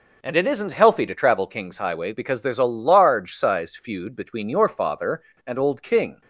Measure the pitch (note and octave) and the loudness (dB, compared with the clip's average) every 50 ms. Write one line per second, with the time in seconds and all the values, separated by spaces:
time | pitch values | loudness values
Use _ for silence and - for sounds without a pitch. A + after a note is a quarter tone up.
0 | _ _ _ _ - C3 C3 E3 F#3 C4 D4 G3+ G#3 F#3 C3+ - G#3 A3+ G#3 - | _ _ _ _ -10 -2 0 0 0 0 -2 -2 -6 -8 2 6 6 6 6 4
1 | A#2+ - F2+ - - C3 A2+ F#2+ F#2+ - - A2+ F#2+ F2+ - - G#2 F2+ E2+ E2 | -4 -4 -4 2 2 2 4 2 0 -6 -6 -12 -10 -10 -10 -6 -4 -4 -4 -4
2 | E2+ G2 A2 - - - C3+ A#2+ - C3+ A#2+ B2 B2+ B2 A#2 A2+ A2 D3 F3+ G3+ | -6 -6 -6 -8 -6 -6 -6 -4 -4 -4 0 0 0 0 0 -4 2 4 6 6
3 | F#3 D#3 B2+ G#2+ F#2 F2 - - - A#2+ G2 F2 E2 - - - _ A#2+ G#2 F2+ | 6 6 4 0 -4 -6 -4 -2 0 0 0 0 -4 -8 -12 -14 _ -10 -8 -8
4 | F2 A2 - G#2+ G2 - - A2+ G#2 G#2+ C3+ G3 A3 G3+ - - F#2 D#2 - - | -8 -10 -10 -12 -12 -10 -8 -8 -8 -4 0 0 0 0 0 -4 -4 -4 -4 -4
5 | F2 G2+ D#3 E3 _ _ _ _ _ B2+ B2 B2+ C3+ C#3+ C#3 - - - A#3 A3+ | -4 -6 -6 -6 _ _ _ _ _ -8 -4 -2 -2 -2 -2 -4 -4 0 0 0
6 | E3 - - _ _ | 0 -2 -10 _ _